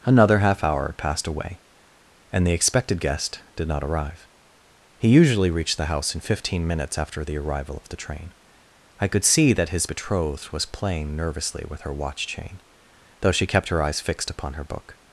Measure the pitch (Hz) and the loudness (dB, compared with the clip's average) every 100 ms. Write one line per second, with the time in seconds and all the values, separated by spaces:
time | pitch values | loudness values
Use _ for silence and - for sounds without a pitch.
0 | - 131 107 107 101 98 78 71 69 73 | 8 8 8 8 4 4 0 0 -2 -4
1 | 73 73 85 76 - 90 _ _ _ _ | -4 -2 -4 -6 -6 -12 _ _ _ _
2 | _ _ _ 95 87 85 - 123 - 87 | _ _ _ 2 2 2 2 0 0 -2
3 | 78 71 - - - - 80 73 71 80 | -2 -4 -6 -10 -16 -6 -4 -2 -2 -2
4 | 73 82 - _ _ _ _ _ _ _ | -4 -10 -20 _ _ _ _ _ _ _
5 | 113 135 165 107 92 82 80 - 76 76 | 6 8 8 6 2 2 -2 -2 -2 -2
6 | - 80 - 107 - 90 82 82 67 - | -2 -6 -4 -4 -2 -2 -2 -2 -4 -4
7 | 78 - 76 76 76 71 69 73 - - | -6 -6 -6 -6 -4 -4 -6 -10 -12 -12
8 | - - 85 - _ _ _ _ _ - | -10 -10 -12 -18 _ _ _ _ _ -4
9 | 98 104 - - 151 92 85 90 - 80 | -2 2 2 4 4 4 0 -2 -4 -6
10 | - 98 78 71 - 78 - - 101 85 | -4 -2 -2 -4 -8 -8 -8 -4 -4 -4
11 | 76 76 82 76 - 73 71 73 78 71 | -4 -4 -4 -4 -8 -8 -10 -10 -8 -6
12 | 69 - - - 85 95 _ _ _ _ | -6 -6 -8 -8 -12 -16 _ _ _ _
13 | - _ 98 87 95 98 - 85 76 76 | -20 _ 0 2 2 2 2 0 0 -2
14 | - 80 - - 73 69 71 - - - | -4 -4 -6 -6 -8 -8 -8 -10 -10 -20
15 | _ | _